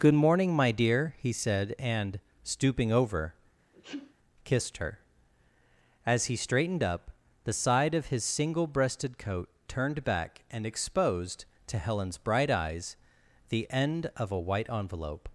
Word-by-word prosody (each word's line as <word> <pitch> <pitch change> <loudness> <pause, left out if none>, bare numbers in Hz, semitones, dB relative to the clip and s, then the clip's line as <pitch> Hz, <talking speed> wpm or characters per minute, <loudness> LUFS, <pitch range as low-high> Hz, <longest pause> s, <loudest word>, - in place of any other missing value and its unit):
"Good 150 -1 +9
morning, 170 +5 +6
my 135 -7 +5
dear," 120 +7 +3
he 125 -4 -1
said 100 -4 0
and, 105 -6 -2 0.2
stooping 125 - +1
over, 105 -10 +2 1.1
kissed 125 -5 0
her. - - -6 1.1
As 120 0 +4
he 120 - -1
straightened 155 - +1
up, 85 -1 -3 0.3
the - - -3
side 135 +6 +4
of 155 -5 -1
his 125 -6 -1
single 165 +2 +1
breasted 130 -2 0
coat 95 -7 -5 0.2
turned 140 +4 -2
back 85 -2 -2
and 110 -2 -6
exposed 105 - -1 0.2
to - - -3
Helen's 100 -5 -3
bright 135 +6 +2
eyes 85 -4 -1 0.5
the 115 -1 -1
end 150 +6 0
of 115 -4 -3
a 95 -2 -1
white 100 +6 -1
envelope. 90 -10 -6
120 Hz, 140 wpm, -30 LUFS, 100-140 Hz, 1.1 s, Good